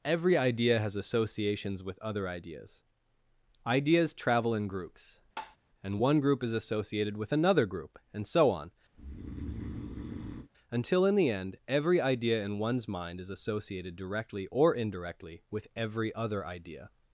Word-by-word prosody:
Every 170 +4 +4
idea 120 -5 +4
has 105 -1 -3
associations 105 -2 -1
with 95 0 -9
other 105 -3 -4
ideas. 90 -1 -11 0.9
Ideas 155 +6 +4
travel 120 -5 +2
in 105 -1 -2
groups, 95 -2 -10 0.6
and 100 +2 -4
one 145 +6 +5
group 140 -2 +3
is 115 -1 -2
associated 105 -1 -2
with 110 +6 -4
another 165 - +5
group, 95 -1 -10
and 105 -1 -6
so - - +6
on, - - -5 2.0
until 180 +11 +3
in 200 +1 +5
the 195 - +5
end 95 -3 -4
every 150 +7 +4
idea 120 -6 +2
in 100 +1 -5
one's 115 +2 -1
mind 90 -3 -7
is 90 +1 -11
associated 95 -3 -5
directly 100 +1 -6
or 155 +6 +5
indirectly 90 -7 -7
with 105 +1 -7
every 115 -1 -3
other 105 -3 -4
idea. 85 -1 -12
110 Hz, 140 wpm, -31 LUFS, 100-125 Hz, 2.0 s, so